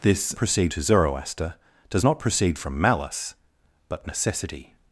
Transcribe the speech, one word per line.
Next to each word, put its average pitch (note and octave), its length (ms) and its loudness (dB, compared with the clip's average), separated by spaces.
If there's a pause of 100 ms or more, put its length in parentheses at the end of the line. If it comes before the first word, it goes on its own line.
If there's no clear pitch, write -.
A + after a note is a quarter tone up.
This, G2 340 2
proceed F#2 380 0
to E2 120 -6
Zoroaster, D#2+ 720 2 (340)
does G2 160 2
not D3 160 4
proceed F#2+ 380 0
from C#2+ 240 -6
malice, D#2+ 540 -2 (540)
but - 180 -8
necessity. E2 680 -6 (160)